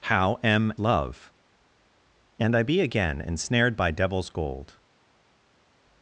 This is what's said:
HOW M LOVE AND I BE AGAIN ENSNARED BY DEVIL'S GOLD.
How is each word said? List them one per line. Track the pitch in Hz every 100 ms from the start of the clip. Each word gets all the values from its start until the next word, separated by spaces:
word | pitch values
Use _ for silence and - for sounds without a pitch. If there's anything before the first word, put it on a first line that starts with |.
HOW | - 107 92 117
M | 113 107 110 107
LOVE | 107 95 67 67 - _ _ _ _ _ _ _ _ _ _ -
AND | 113 117
I |
BE | 117 175
AGAIN | 151 113 87 71
ENSNARED | - 82 - 123 120 107
BY | 87
DEVIL'S | 80 92 95 87
GOLD. | - 73 67 76 - _ _ _ _ _ _ _ _ _ _ _ _